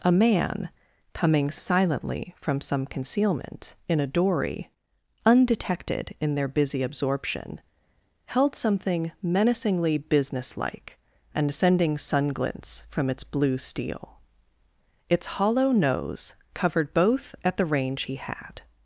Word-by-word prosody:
A 180 - +5
man, 200 -1 +3 0.4
coming 150 -4 +2
silently 180 -1 0
from 140 -2 -2
some 140 -2 0
concealment, 175 +10 -2
in 165 -3 +2
a 140 - 0
dory, 175 +7 0 0.5
undetected 235 -6 +3
in 150 -1 0
their 140 -1 0
busy 140 0 0
absorption, 135 +1 -3 0.6
held 270 +3 +2
something 185 -6 0
menacingly 190 -4 +2
businesslike 140 -3 -2 0.4
and 145 -1 +1
sending 175 -1 +3
sun 145 -1 +1
glints 140 - -4
from 135 -3 -1
its 130 +1 -3
blue 140 -3 0
steel. 130 - -4 0.9
Its 175 0 +2
hollow 240 +7 +2
nose 145 - 0 0.2
covered 160 -3 0
both 230 +12 +2
at 185 0 +1
the 195 - +3
range 135 -4 -1
he 135 - -6
had. 135 - -10
165 Hz, 120 wpm, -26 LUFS, 140-190 Hz, 0.9 s, A